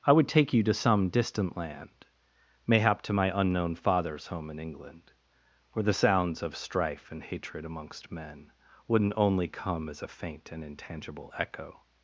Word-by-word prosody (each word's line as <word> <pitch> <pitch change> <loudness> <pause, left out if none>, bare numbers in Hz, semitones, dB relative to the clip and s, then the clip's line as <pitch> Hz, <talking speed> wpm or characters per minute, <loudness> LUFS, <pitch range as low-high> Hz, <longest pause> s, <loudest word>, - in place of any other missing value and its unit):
I 140 - +8
would 155 -2 +6
take 155 -3 +5
you 115 -3 +5
to 110 - +3
some 105 -5 +3
distant 105 -5 -1
land, 80 -3 -10 0.6
mayhap 110 -2 +5
to 105 - -4
my 95 0 +2
unknown 90 -3 +1
father's 85 -4 -1
home 80 -2 -8
in 75 - -11
England, 80 +1 -13 0.6
where 110 - -1
the 105 - +4
sounds 90 -4 +2
of - - -5
strife - - -4
and - - -10
hatred 75 - -9
amongst 80 -2 -12
men 75 -3 -13 0.4
wouldn't 105 -3 +3
only 95 -4 +3
come 85 -2 -5
as 75 - -12
a - - -7
faint - - -11
and 80 -1 -10
intangible 75 -1 -12
echo. - - -7
90 Hz, 170 wpm, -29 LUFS, 80-105 Hz, 0.6 s, I